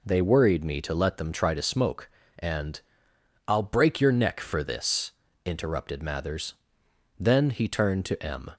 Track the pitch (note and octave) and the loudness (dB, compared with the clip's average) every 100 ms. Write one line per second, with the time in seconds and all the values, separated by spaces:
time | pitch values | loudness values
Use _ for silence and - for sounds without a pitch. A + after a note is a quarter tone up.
0 | G#2 F#2 F2+ C3+ A#2 E2+ D#2 C#2+ - E2 | 0 0 4 6 6 4 0 -4 -4 0
1 | F#2 - D#2+ E2 E2+ D2+ - C3 B2 B1 | 0 0 -8 -2 -2 0 -4 0 -2 -2
2 | - _ _ - F2 D#2 D2+ - _ _ | -16 _ _ -8 -6 -4 -6 -10 _ _
3 | _ _ _ _ - G#2+ G2+ A#2 D#3 - | _ _ _ _ -2 0 0 2 2 4
4 | C#3 B2 A2+ - - D#2+ C#2+ A#1 - - | 4 6 2 0 -4 -2 -2 -4 -4 -4
5 | - _ _ _ - D#2+ D#2+ D#2 - C#2+ | -6 _ _ _ -8 -4 -4 -4 -4 -8
6 | D2+ C#2+ D2+ D2+ - - _ _ _ _ | -6 -6 -6 -6 -8 -14 _ _ _ _
7 | _ _ G#2 C3 D3 A#2+ A2 - G#2 F#2+ | _ _ 2 4 2 0 -2 0 0 0
8 | F#2 - D2+ C2+ - | -2 -6 -6 -8 -10